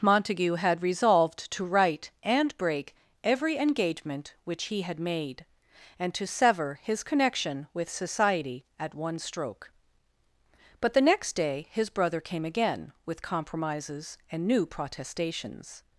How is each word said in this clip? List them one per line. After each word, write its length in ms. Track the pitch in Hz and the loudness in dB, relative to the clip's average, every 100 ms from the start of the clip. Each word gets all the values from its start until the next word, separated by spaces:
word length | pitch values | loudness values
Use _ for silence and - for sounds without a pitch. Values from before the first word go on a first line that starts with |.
Montague 540 | 202 208 202 180 175 | 6 4 4 0 0
had 260 | 170 185 170 | 2 2 2
resolved 680 | 180 180 233 180 165 - - | 0 4 6 8 6 0 -10
to 140 | - | -6
write 460 | 180 196 185 156 - _ | 2 4 4 2 -10 _
and 340 | 202 254 302 - | 0 2 2 0
break 380 | 175 147 139 _ _ _ | -2 0 -6 _ _ _
every 340 | - 254 320 302 | 0 0 0 0
engagement 760 | 302 285 175 160 151 139 - _ | 0 2 0 -2 -6 -8 -10 _
which 200 | - 165 | -8 -6
he 160 | - 208 | -4 -4
had 180 | 180 160 | -4 -4
made, 460 | 175 165 147 127 - _ _ - - - | -2 -2 -4 -10 -18 _ _ -20 -20 -6
and 140 | 180 | -4
to 100 | - | -4
sever 540 | 196 - 247 185 143 143 | -6 4 4 4 -2 -6
his 220 | - 220 | -4 -4
connection 640 | - 285 262 - 170 139 147 | 0 2 2 0 -4 -6 -8
with 160 | 170 170 | -6 -6
Society 760 | - 180 - 208 180 139 127 _ - | -6 -6 2 2 2 -4 -10 _ -10
at 160 | 156 | -10
one 240 | 147 160 165 | -6 -6 -6
stroke. 520 | - - 135 98 - _ _ _ _ _ _ _ _ _ - _ | -8 -6 -6 -8 -18 _ _ _ _ _ _ _ _ _ -20 _
But 120 | 233 | 2
the 80 | 269 | 6
next 340 | 277 392 - | 6 4 0
day 320 | - 156 139 160 | -2 0 -2 -4
his 180 | - 220 | -4 -2
brother 320 | - 175 160 | 0 0 0
came 240 | - 170 | -4 -4
again, 480 | 160 190 220 127 - _ | -2 0 0 0 -8 _
with 160 | - 165 | -8 -8
compromises 960 | - 170 147 160 160 151 147 147 160 - _ | -4 -4 -4 -4 -2 -4 -6 -10 -12 -16 _
and 160 | 165 180 | -4 2
new 180 | 247 | 2
protestations. 1160 | 170 - 143 - 127 - 165 - 107 - - - _ | 0 -4 -8 -8 -10 -4 -4 -4 -10 -12 -16 -18 _